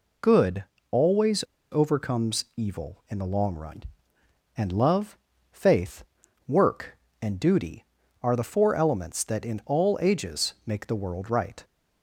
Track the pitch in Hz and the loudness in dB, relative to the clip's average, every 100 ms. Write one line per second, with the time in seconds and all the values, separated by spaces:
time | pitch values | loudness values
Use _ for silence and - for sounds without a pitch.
0 | _ _ 226 220 95 92 - _ _ 117 | _ _ 4 6 4 -2 -10 _ _ 2
1 | 160 202 220 202 - _ _ 151 151 143 | 2 4 2 0 -6 _ _ 0 2 0
2 | - 120 113 110 - - 104 - 78 90 | 0 -2 0 -2 -6 -6 -6 -6 -12 -14
3 | _ 104 92 101 101 82 78 - - - | _ -6 -2 0 0 -2 -10 -14 -16 -18
4 | _ _ _ _ _ - 98 92 135 190 | _ _ _ _ _ -4 -2 2 2 2
5 | 208 - _ _ _ - 196 120 87 - | -2 -16 _ _ _ 2 4 4 2 -10
6 | - _ _ _ - 160 165 - - _ | -20 _ _ _ 0 4 4 0 -14 _
7 | _ _ 107 92 165 190 82 - _ _ | _ _ -6 0 2 2 -2 -12 _ _
8 | _ _ 120 120 117 208 214 151 160 107 | _ _ 0 0 0 2 2 2 0 0
9 | 82 - - 107 113 110 - 147 190 196 | -6 -8 -4 -4 -4 -8 -2 0 0 2
10 | 180 208 90 76 - - - 104 - 113 | 0 0 -4 -6 -6 -6 -6 -6 -4 -4
11 | 95 87 104 117 95 - - _ _ _ | -4 -6 -2 -2 -2 -12 -20 _ _ _